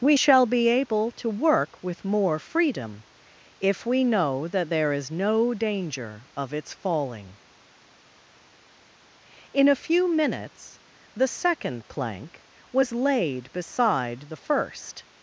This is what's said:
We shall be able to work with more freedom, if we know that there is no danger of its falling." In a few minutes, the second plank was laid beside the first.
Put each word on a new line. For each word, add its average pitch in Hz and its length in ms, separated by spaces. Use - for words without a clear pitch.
We 285 160
shall 262 300
be 233 240
able 233 420
to - 180
work 214 520
with 180 240
more 190 340
freedom, 123 640
if 190 260
we 254 200
know 160 420
that 175 220
there 156 240
is 143 180
no 220 420
danger 160 840
of 135 160
its 147 200
falling." 123 640
In 277 140
a 277 80
few 349 340
minutes, 254 720
the 254 120
second 180 600
plank 117 560
was 254 220
laid 226 580
beside 147 800
the 156 80
first. - 680